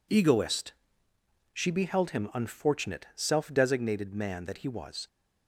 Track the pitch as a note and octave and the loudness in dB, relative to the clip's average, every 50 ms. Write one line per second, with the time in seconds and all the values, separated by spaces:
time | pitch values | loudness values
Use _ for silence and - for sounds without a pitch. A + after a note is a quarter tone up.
0 | _ _ - G#3+ F#3 D#3 B2+ G#2+ F2+ D#2+ - - - - _ _ _ _ _ _ | _ _ 4 6 6 6 4 4 4 0 -4 -6 -6 -12 _ _ _ _ _ _
1 | _ _ _ _ _ _ _ _ _ _ _ - - F3+ E3 F#3+ F#3+ E3 - F#3+ | _ _ _ _ _ _ _ _ _ _ _ -4 -4 -2 0 0 -2 0 2 0
2 | F3+ C#3 - A#2+ G#2 G#2 - B2 A#2+ - - - - D3+ C#3+ - - G#2+ E2+ - | 0 0 -2 -4 -4 -2 -4 -4 -4 -4 -8 0 0 0 2 2 -2 -8 -8 -10
3 | - - _ - - - D3+ D#3 - - C#3+ C3+ C3 B2+ C3+ B2+ A#2+ A2 G#2+ G2 | -12 -18 _ -6 -2 0 0 0 0 2 4 4 4 4 2 0 0 -2 -2 -2
4 | G#2 G2 G2 G#2 G#2 G2+ F#2 F2 F2+ F2 G2 - - C#3 A#2+ G2+ D2 - - - | -4 -6 -4 -4 -4 -4 -6 -6 -8 -10 -10 -8 -8 -8 -8 -8 -10 -10 -12 -14
5 | - _ _ _ _ _ _ _ _ | -14 _ _ _ _ _ _ _ _